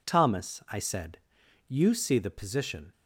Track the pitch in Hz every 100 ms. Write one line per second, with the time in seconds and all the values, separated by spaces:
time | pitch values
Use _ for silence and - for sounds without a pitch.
0 | - 175 147 95 - - - 104 - 98
1 | 82 - _ _ _ _ _ 131 190 233
2 | - 127 95 - 98 131 131 80 78 _